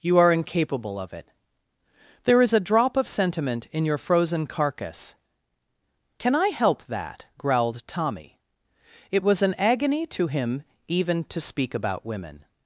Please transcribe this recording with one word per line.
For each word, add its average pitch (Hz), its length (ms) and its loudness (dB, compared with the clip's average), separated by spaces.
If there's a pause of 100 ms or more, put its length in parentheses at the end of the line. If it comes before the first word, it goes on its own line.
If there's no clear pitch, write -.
You 175 160 4
are 175 140 8
incapable 143 680 -2
of 95 140 -8
it. 85 160 -14 (920)
There 247 180 6
is 233 120 4
a 220 60 4
drop 226 380 2
of 262 100 0
sentiment 147 640 -2
in 160 140 -2
your 151 120 0
frozen 165 500 0
carcass." - 680 -6 (1000)
"Can 254 180 0
I 359 140 2
help 247 380 0
that?" 92 380 -8 (120)
growled 120 500 0
Tommy. 110 520 -6 (720)
It 196 120 0
was 196 180 2
an 190 140 2
agony 269 520 0
to 175 200 -4
him 131 360 -2 (240)
even 170 380 -2
to - 140 -8
speak - 340 -4
about 101 320 -4
women. 85 400 -10 (200)